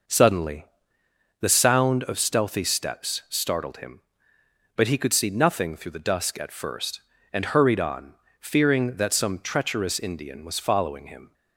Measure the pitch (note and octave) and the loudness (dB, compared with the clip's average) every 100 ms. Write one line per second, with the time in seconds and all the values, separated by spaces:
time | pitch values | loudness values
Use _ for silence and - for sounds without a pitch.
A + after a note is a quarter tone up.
0 | _ - A#2 F#2+ D#2 D2 - _ _ _ | _ 6 6 6 -4 -8 -16 _ _ _
1 | _ _ _ _ G#2 - B2 B2+ C3 B2+ | _ _ _ _ 2 4 6 6 4 0
2 | B2+ G#2+ - A#2 G#2 G#2 F2+ - C#2+ A#1+ | -2 -4 0 0 0 -2 -2 -2 -4 -6
3 | - - _ - - E2+ D2 - B1+ B1+ | -8 -8 _ -6 -2 -2 -4 -12 -16 -18
4 | _ _ _ _ _ _ _ - A2 C3+ | _ _ _ _ _ _ _ 0 2 2
5 | B2 - G#2+ G2+ E3 - E2+ D#2+ F2 D#2+ | 0 0 0 2 2 2 -4 -4 -10 -6
6 | - F2+ - - D2+ - D2 A#1 - - | -2 -2 -4 -6 -12 -8 -10 -6 -8 -10
7 | _ _ _ G2+ F#2+ D3+ C3+ G#2+ D#2+ C2 | _ _ _ -6 2 4 4 4 -2 -6
8 | C#2 _ _ _ - D3+ D3 C3+ B2 G2 | -12 _ _ _ -2 2 4 2 0 -2
9 | G2+ - G#2+ F#2 - D3 - A2+ F#2 - | -2 0 -2 -4 -4 -4 -2 -2 -2 -4
10 | G2 E2 D2 C2+ E2 - - G2+ E2 C#2+ | -6 -8 -10 -12 -10 -6 0 2 0 -6
11 | C#2 B1+ C2 _ _ | -14 -18 -20 _ _